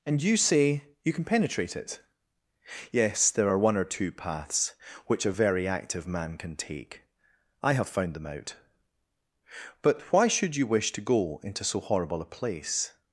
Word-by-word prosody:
"And 145 0 0
you 215 +4 +4
say 145 -8 +4 0.2
you 160 - +1
can 170 - -5
penetrate 215 - 0
it?" - - -9 0.9
"Yes, 110 -3 +5
there 100 - +1
are 95 -1 +3
one 110 +1 +4
or 95 - +1
two 90 0 -4
paths 75 -4 -2 0.4
which - - +1
a 100 - +1
very 95 -2 +2
active 90 -2 -4
man 80 -2 -6
can 80 -3 -10
take. - - -10 0.6
I 140 - +4
have 130 - 0
found 90 -5 -3
them 80 -2 -11
out." 75 -1 -10 1.3
"But - - +4
why 210 +6 +7
should 205 -9 +1
you 140 -4 0
wish 110 -1 +2
to - - -7
go 105 -9 0
into 100 -1 -7
so - - 0
horrible - - -2
a - - -17
place?" - - -3
105 Hz, 175 wpm, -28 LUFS, 90-145 Hz, 1.3 s, why